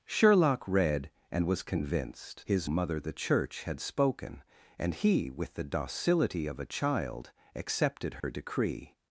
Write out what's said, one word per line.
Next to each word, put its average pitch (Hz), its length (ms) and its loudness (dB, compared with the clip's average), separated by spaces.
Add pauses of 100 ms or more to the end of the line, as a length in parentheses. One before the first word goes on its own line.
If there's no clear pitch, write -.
Sherlock 180 640 6
read, 80 440 4 (180)
and 87 160 2
was 87 160 2
convinced. 73 840 -4
His 92 200 0
mother 80 320 0
the 76 140 -6
Church - 500 -2
had 76 160 -6
spoken; - 640 -2 (340)
and 87 160 -2
he, 117 380 2
with 78 240 -6
the 82 80 -6
docility 85 840 0
of 67 120 -6
a 71 120 -8
child, 76 600 -4 (240)
accepted - 600 -4
her - 140 -4
decree. - 680 -4 (140)